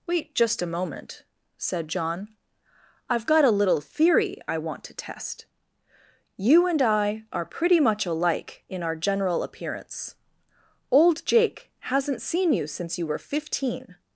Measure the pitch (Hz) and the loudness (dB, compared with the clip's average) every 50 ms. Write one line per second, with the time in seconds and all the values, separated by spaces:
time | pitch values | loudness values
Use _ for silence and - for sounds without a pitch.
0 | _ - 349 339 - _ _ - 233 214 - - 180 170 165 175 185 185 - - | _ -2 -4 -4 -4 _ _ 0 0 0 0 -6 -4 -4 -4 -4 -4 -4 -6 -10
1 | - - - - _ _ _ _ _ _ _ _ - - 190 170 160 156 - 180 | -12 -14 -18 -20 _ _ _ _ _ _ _ _ -8 -6 -4 -6 -6 -4 -4 -4
2 | 165 165 165 185 208 220 _ _ _ _ _ _ _ _ _ _ _ _ _ _ | -4 -4 -4 -6 -10 -14 _ _ _ _ _ _ _ _ _ _ _ _ _ _
3 | _ _ 220 233 220 - 311 320 294 247 214 196 208 190 175 147 147 _ _ - | _ _ -4 -2 2 2 4 4 6 4 4 4 4 2 2 0 0 _ _ 2
4 | 311 349 349 240 165 107 - - - - 160 160 156 160 143 - - - - - | 4 6 6 4 2 0 -4 -8 -6 -4 -4 -4 -4 -4 -6 -8 -10 -14 -14 -12
5 | - - - - - - - - - _ _ _ _ _ _ _ _ _ _ _ | -12 -12 -12 -10 -10 -12 -12 -12 -16 _ _ _ _ _ _ _ _ _ _ _
6 | _ _ _ _ _ _ _ - 185 220 302 339 349 359 339 285 262 226 214 214 | _ _ _ _ _ _ _ -2 2 4 6 6 6 4 2 2 2 2 2 2
7 | 208 208 214 220 220 _ - 180 165 - - - 320 339 359 339 294 233 208 208 | 0 -2 -2 -6 -10 _ -6 -6 -6 -6 -6 -2 2 2 4 4 4 2 2 0
8 | - 185 165 165 175 175 151 - - - - - _ _ 196 180 170 165 165 160 | -2 -2 -2 0 2 2 0 0 -4 -10 -20 -20 _ _ -8 -6 -4 -4 -4 -2
9 | - 196 196 196 196 185 175 165 110 - - - 170 156 120 104 - _ - - | -2 -2 0 0 0 0 0 -2 -2 -4 -8 -8 -8 -6 -6 -8 -10 _ -12 -12
10 | - - - _ _ _ _ _ _ _ _ _ _ _ _ _ _ _ 240 285 | -12 -14 -16 _ _ _ _ _ _ _ _ _ _ _ _ _ _ _ 4 6
11 | 330 349 311 - _ - 233 233 180 139 - - - _ _ _ - - 247 277 | 6 6 4 2 _ 2 4 4 4 4 -2 -8 -20 _ _ _ -6 -2 -2 -2
12 | 269 285 269 - - - - 359 381 339 254 175 147 156 - - 175 170 - - | 0 -2 -6 -6 -6 -4 -2 0 2 2 2 0 0 -4 -6 -8 -6 -6 -4 -4
13 | 170 151 151 156 - _ - 302 - - - - 269 254 196 - - - 175 _ | -2 -2 -2 -4 -4 _ -4 -4 -4 -4 -6 -4 -2 -4 -4 -6 -10 -14 -20 _
14 | _ _ _ | _ _ _